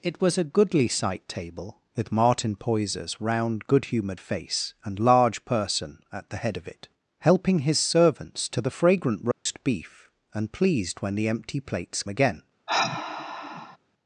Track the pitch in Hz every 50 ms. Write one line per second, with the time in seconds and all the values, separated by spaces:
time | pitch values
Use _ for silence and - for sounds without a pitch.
0 | - 175 156 - 190 180 165 190 170 143 - 202 214 185 - 156 123 107 - -
1 | - 98 92 - _ - - 104 87 85 85 92 87 104 - _ _ _ _ 117
2 | 107 - 107 110 113 123 123 - - 113 101 - - 120 113 107 104 98 - 90
3 | 85 85 - - 107 110 117 117 117 117 113 104 - - 139 139 - - 123 117
4 | 98 98 95 - - - 107 87 80 - - - - - _ _ - 107 98 95
5 | 110 123 127 127 123 117 101 - _ - 123 110 101 95 - - 87 73 71 -
6 | _ _ - 98 - _ - 104 - 117 92 90 82 - - _ - _ _ _
7 | _ _ _ _ - 151 180 190 - 190 190 165 123 156 151 - - - - 165
8 | 170 165 139 - 87 82 _ - - - - 127 107 127 - - 170 175 190 180
9 | - 135 107 87 - 117 - _ _ - - - _ 139 117 80 - - _ -
10 | _ _ _ _ _ _ - 110 110 110 - - 190 190 165 113 92 87 - -
11 | - 98 98 104 107 110 113 113 110 - - 143 - - - 92 87 _ - -
12 | - 101 101 104 135 120 85 76 _ _ _ _ _ - - - - - - -
13 | - - - - - - - - - - - - - - - _ _ _ _ _
14 | _